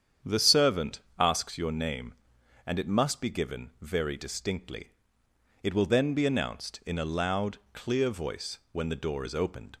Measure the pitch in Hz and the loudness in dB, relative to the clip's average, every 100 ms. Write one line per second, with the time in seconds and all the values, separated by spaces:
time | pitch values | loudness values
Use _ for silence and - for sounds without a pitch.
0 | _ _ 147 110 - 147 143 90 76 - | _ _ -2 2 6 6 6 4 -2 -6
1 | _ - 87 85 - - 82 78 80 65 | _ 2 4 4 -4 -4 -2 0 -2 -4
2 | 60 - _ _ _ - - 87 85 104 | -8 -16 _ _ _ -14 -4 -2 2 2
3 | 143 - 120 87 71 64 64 _ 78 87 | 2 -2 -4 -2 -4 -4 -10 _ -4 -2
4 | 78 69 76 - 98 92 - 58 - _ | 0 -4 -8 -6 -4 -4 -6 -12 -12 _
5 | _ _ _ _ _ _ 101 95 95 120 | _ _ _ _ _ _ 0 2 4 4
6 | 143 147 143 127 64 55 - - - 85 | 4 2 2 2 -2 -6 -12 -12 -4 -2
7 | 80 82 90 95 104 - _ - - 127 | 0 0 0 0 -2 -6 _ -10 -2 0
8 | 131 92 73 50 - - _ 82 82 76 | 0 0 -6 -6 -10 -12 _ -4 -2 -2
9 | 80 71 64 76 87 - 52 - | -2 -4 -4 -2 -2 -4 -16 -20